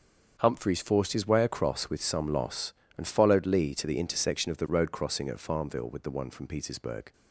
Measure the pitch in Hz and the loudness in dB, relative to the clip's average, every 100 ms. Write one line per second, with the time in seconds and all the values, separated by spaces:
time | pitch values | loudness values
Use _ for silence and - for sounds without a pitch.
0 | _ _ _ - 117 - 101 87 - 104 | _ _ _ 2 2 4 0 0 2 2
1 | 98 113 101 110 117 - 73 65 - 78 | 2 -2 2 4 4 0 -2 -2 -4 -4
2 | - 82 76 73 58 - - _ _ - | -2 -2 0 0 -2 -6 -10 _ _ -10
3 | 87 - 107 98 95 95 76 67 76 69 | -2 4 6 6 6 2 2 -2 -2 -2
4 | 85 - - 73 - 78 78 85 82 - | -2 0 -2 -2 -4 -2 0 2 2 -2
5 | 71 - 69 53 - 80 73 69 60 67 | -4 -2 -4 -6 -4 -4 -2 -6 -6 -6
6 | 73 67 64 - 69 76 - 64 60 55 | -6 -6 -8 -10 -8 -6 -8 -8 -8 -8
7 | - _ _ | -12 _ _